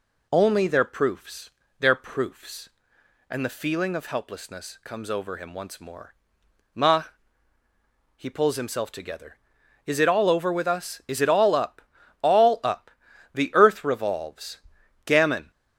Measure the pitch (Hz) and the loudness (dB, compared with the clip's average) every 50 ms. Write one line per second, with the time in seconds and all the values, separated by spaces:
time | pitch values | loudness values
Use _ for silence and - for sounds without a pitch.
0 | _ _ _ _ _ _ - 165 202 220 214 202 190 175 147 135 123 - - - | _ _ _ _ _ _ 2 4 4 4 2 2 0 2 2 0 0 0 0 -2
1 | 143 127 92 - _ - - - - - _ _ _ _ _ _ 135 135 131 - | -2 -2 -2 -6 _ -20 -20 -18 -20 -20 _ _ _ _ _ _ 0 0 0 0
2 | _ - - 139 127 98 - _ - - - - - - _ _ _ _ _ _ | _ -10 -6 -6 -6 -6 -8 _ -20 -18 -18 -18 -20 -20 _ _ _ _ _ _
3 | _ _ _ _ _ _ - 131 135 123 - - - 156 156 165 180 190 180 165 | _ _ _ _ _ _ -8 -6 -6 -6 -8 -6 -6 -4 -2 -2 -2 -4 -4 -6
4 | - - 143 120 - - 98 90 - - 92 90 - - - _ _ - 120 113 | -8 -6 -8 -8 -8 -8 -14 -16 -14 -16 -16 -16 -16 -18 -20 _ _ -14 -12 -12
5 | 110 104 107 101 98 98 92 87 87 85 87 92 98 95 - - 82 85 85 - | -8 -6 -6 -6 -6 -8 -12 -12 -12 -12 -12 -12 -12 -12 -16 -18 -18 -18 -16 -16
6 | - - _ _ _ _ _ _ _ _ _ _ _ _ _ 110 139 160 160 160 | -18 -20 _ _ _ _ _ _ _ _ _ _ _ _ _ 0 2 2 2 2
7 | 156 - _ _ _ _ _ _ _ _ _ _ _ _ _ _ _ _ _ _ | -2 -8 _ _ _ _ _ _ _ _ _ _ _ _ _ _ _ _ _ _
8 | _ _ _ _ - 131 _ - 151 151 131 135 123 110 - 127 110 - - 101 | _ _ _ _ -12 -12 _ 0 0 0 0 -2 -8 -6 -6 -6 -6 -6 -10 -16
9 | 90 92 82 78 73 73 - _ _ _ _ _ _ _ _ _ _ - 143 139 | -12 -12 -12 -12 -14 -20 -20 _ _ _ _ _ _ _ _ _ _ -6 0 2
10 | 156 165 175 214 214 185 170 170 165 180 175 175 170 175 175 180 - - - - | 2 2 4 2 2 2 2 2 0 -2 -4 -2 -2 -2 -4 -4 -6 -14 -16 -14
11 | _ - 131 123 143 139 160 190 220 208 165 143 117 - _ _ _ _ _ _ | _ -10 -2 0 2 4 4 6 6 4 4 2 0 -2 _ _ _ _ _ _
12 | - _ _ _ - 151 180 214 226 233 233 - - 117 104 - _ - _ _ | -20 _ _ _ 2 4 6 6 6 6 4 2 -2 -4 -4 -4 _ -20 _ _
13 | _ _ _ - - _ _ 131 139 135 - 165 202 214 202 - - 143 127 107 | _ _ _ -20 -20 _ _ -4 -4 2 6 6 6 6 6 0 -4 -4 -2 -2
14 | 110 104 95 80 78 78 - - - - - _ _ - _ _ _ _ _ _ | -2 -4 -4 -4 -8 -12 -14 -16 -18 -18 -18 _ _ -20 _ _ _ _ _ _
15 | _ - 147 151 160 156 135 95 76 _ _ _ _ _ _ | _ 2 4 4 4 2 -2 -6 -8 _ _ _ _ _ _